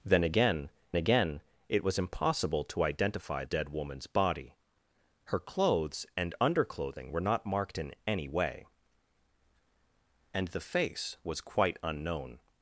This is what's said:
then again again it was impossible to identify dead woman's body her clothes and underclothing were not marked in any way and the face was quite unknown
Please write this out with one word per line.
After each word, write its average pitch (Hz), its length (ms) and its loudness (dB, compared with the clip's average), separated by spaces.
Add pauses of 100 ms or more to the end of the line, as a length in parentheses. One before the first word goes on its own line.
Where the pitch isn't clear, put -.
then 92 200 6
again 85 460 2 (260)
again 85 440 2 (280)
it 107 140 2
was 95 160 2
impossible 90 680 0
to - 180 -2
identify 78 640 -2
dead 71 260 -2
woman's 71 380 -6
body 90 480 0 (720)
her - 140 -2
clothes 98 680 0 (120)
and 87 240 -2
underclothing 71 720 0
were 82 100 0
not 104 240 0
marked 98 320 -2
in 73 160 -6 (140)
any 92 200 -2
way 76 400 -2 (1700)
and - 140 0
the 87 120 -4
face - 640 -4
was 82 160 -4
quite - 420 2
unknown 76 560 -4 (240)